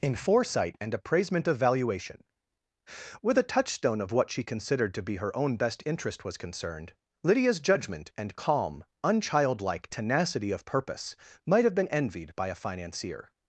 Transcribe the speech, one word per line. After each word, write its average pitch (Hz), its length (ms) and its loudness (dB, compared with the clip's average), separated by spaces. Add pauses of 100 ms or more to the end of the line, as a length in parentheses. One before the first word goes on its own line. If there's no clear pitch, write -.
In 139 140 2
foresight 185 640 2
and 113 120 -2
appraisement 175 540 0
of 156 100 2
valuation 123 640 0 (960)
with 240 160 4
a 254 60 6
touchstone - 580 0
of 95 100 -4
what 120 200 4
she 127 120 -4
considered 113 520 -2
to 107 80 -4
be 98 140 -4
her 101 200 -4
own 131 200 0
best 117 280 -2
interest 151 400 -4
was 90 120 -6
concerned, 85 560 -8 (300)
Lydia's 233 360 4
judgment 110 580 0
and 104 180 -6
calm, 90 520 -2 (180)
unchildlike 131 840 0
tenacity 117 640 0
of 90 120 -4
purpose - 520 -4 (300)
might 220 200 6
have 208 80 4
been 190 160 2
envied 95 460 -2
by 95 120 -2
a 90 80 -4
financier. 90 760 -8 (160)